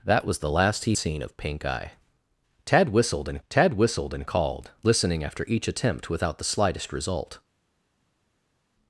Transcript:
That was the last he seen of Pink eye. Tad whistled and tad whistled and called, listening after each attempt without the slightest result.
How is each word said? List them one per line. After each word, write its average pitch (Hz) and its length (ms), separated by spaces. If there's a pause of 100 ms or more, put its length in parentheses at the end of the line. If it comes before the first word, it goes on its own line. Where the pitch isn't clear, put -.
That - 220
was 98 140
the 76 100
last 90 360
he 110 120
seen 76 260
of - 140
Pink 76 280
eye. 62 280 (720)
Tad 160 240
whistled 98 380
and 71 220
tad 156 240
whistled 92 380
and 71 140
called, 73 460 (120)
listening 90 400
after - 240
each 113 200
attempt 87 420
without 82 280
the - 80
slightest - 480
result. 85 460 (1500)